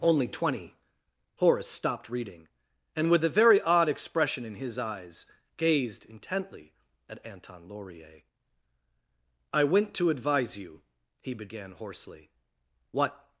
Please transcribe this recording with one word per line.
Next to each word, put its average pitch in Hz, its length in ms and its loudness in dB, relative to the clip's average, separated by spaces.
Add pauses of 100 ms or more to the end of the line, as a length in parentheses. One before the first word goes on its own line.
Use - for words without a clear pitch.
Only 156 260 2
twenty" 117 480 -4 (600)
Horace 139 320 2
stopped - 420 -2
reading, 104 380 -6 (480)
and 165 160 2
with 165 120 6
a 160 60 2
very 208 320 6
odd 170 260 4
expression 147 560 0
in 110 120 -8
his 120 240 -4
eyes 98 480 -6 (300)
gazed 139 480 0
intently 110 680 -8 (340)
at 113 160 -14
Anton 90 440 -14
Laurier. 85 560 -12 (1300)
"I 151 100 2
went 196 320 0
to 175 140 2
advise 135 480 0
you" 85 240 -14 (400)
he 127 140 -8
began 101 380 -12
hoarsely. 90 580 -10 (580)
"What?" - 380 -2 (140)